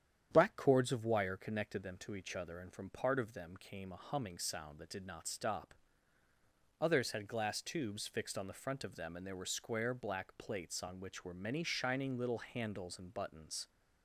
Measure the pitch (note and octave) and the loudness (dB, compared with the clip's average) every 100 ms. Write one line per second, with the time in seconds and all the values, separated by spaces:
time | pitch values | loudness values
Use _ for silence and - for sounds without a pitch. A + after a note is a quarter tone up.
0 | _ _ _ D#3+ F#3+ - - C3 B2+ B2 | _ _ _ 8 8 6 8 8 6 0
1 | A2 A2 F#2 F#2+ - G#2+ G2+ G#2 F#2+ F#2 | 4 4 4 -2 -2 -2 0 -4 -6 -8
2 | - G2+ - F#2+ E2 F2 F#2 - F#2+ - | -8 -8 -4 -6 -6 -8 -10 -10 -10 0
3 | B2+ C3+ A2 G#2 F2 F#2 - G2 F#2+ F2+ | 2 2 0 -6 -10 -12 -10 -8 -8 -10
4 | - D3 G2+ F2 - F2+ D2+ D2 E2+ G#2 | -4 -2 -2 -4 -4 -4 -8 -12 -10 -8
5 | F#2+ E2 - - A#2 F#2+ - - _ _ | -8 -8 -8 -2 0 0 -4 -20 _ _
6 | _ _ _ _ _ _ _ _ E3 D3+ | _ _ _ _ _ _ _ _ 6 6
7 | - A2+ G#2 A#2 G#2+ - - E3+ A2+ G#2 | 6 -2 -2 0 2 0 -4 -2 -2 -4
8 | - - - - G2 - - C#3 G2+ E2 | -4 -4 -2 -4 -4 -6 -4 -4 -6 -6
9 | E2 E2+ F#2+ F#2 F#2 - - A2+ A#2 B2+ | -8 -6 -6 -6 -4 -4 0 0 0 0
10 | G#2 F#2+ - - - G#2 D#2+ - F2+ F#2 | -2 -2 -4 -12 -4 -4 -4 -6 -6 -6
11 | F#2+ - F2+ F2 G#2 D3 E3+ - B2+ C3 | -8 -8 -8 -6 -2 -2 0 0 2 2
12 | C3+ B2 B2 A2+ - B2 A2 G2+ F2+ - | 2 2 2 0 -2 -2 -2 -2 -6 -8
13 | F2+ - F#2 D#2+ D2+ - - _ _ _ | -6 -4 -4 -6 -8 -8 -8 _ _ _